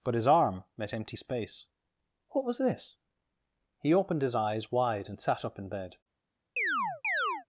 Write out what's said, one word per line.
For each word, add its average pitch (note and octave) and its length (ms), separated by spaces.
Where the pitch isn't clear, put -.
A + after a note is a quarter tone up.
But A#2+ 120
his A2+ 120
arm C3 360
met G#2+ 160
empty A2 240
space. - 520
What C4+ 160
was A#3+ 120
this? - 400
He D3 120
opened F#3 280
his B2+ 140
eyes A2 360
wide A#2+ 380
and G2+ 120
sat - 240
up G#2+ 140
in G2 100
bed. F#2 300